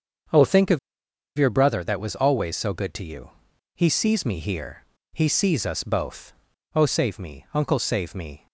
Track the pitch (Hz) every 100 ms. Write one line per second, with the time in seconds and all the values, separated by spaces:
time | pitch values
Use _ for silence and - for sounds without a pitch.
0 | _ _ _ 160 131 190 190 156 _ _
1 | _ _ _ 143 135 110 139 104 85 98
2 | 104 - 139 131 87 - 107 90 95 -
3 | 85 71 - _ _ _ _ _ 170 -
4 | 214 220 120 87 80 87 64 - _ _
5 | _ - 156 - 196 147 92 80 - 92
6 | 71 - - _ _ _ _ 156 151 -
7 | 123 95 85 69 _ 131 120 139 - 110
8 | 85 95 80 73 _